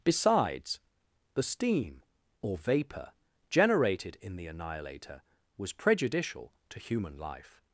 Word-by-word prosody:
Besides, 190 +7 +3 0.6
the - - +2
steam 145 - -1 0.4
or 100 -4 -3
vapor 135 - -1 0.4
generated - - +4
in 95 - -10
the 85 -2 -10
Annihilator 80 -1 -10 0.3
was 100 -1 -6
prejudicial 180 -6 +1 0.2
to - - -13
human 100 -12 -4
life. 80 - -12
100 Hz, 110 wpm, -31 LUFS, -, 0.6 s, generated